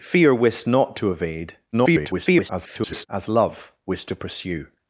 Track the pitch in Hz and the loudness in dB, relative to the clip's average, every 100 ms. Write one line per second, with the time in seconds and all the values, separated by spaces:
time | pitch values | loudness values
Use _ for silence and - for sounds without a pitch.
0 | - 180 156 123 120 - - 127 127 - | 0 4 4 6 2 2 2 2 2 0
1 | 104 85 85 80 85 - _ 113 123 165 | -2 -2 -6 -6 -12 -14 _ 2 4 2
2 | 73 92 - 175 95 92 - - 110 107 | 0 -2 2 2 2 -6 -8 -8 -6 -6
3 | - 101 101 113 95 - - _ - 90 | -6 -8 -2 0 0 -2 -20 _ -8 -6
4 | - 92 - - 92 82 71 _ | -6 -8 -8 -8 -6 -8 -10 _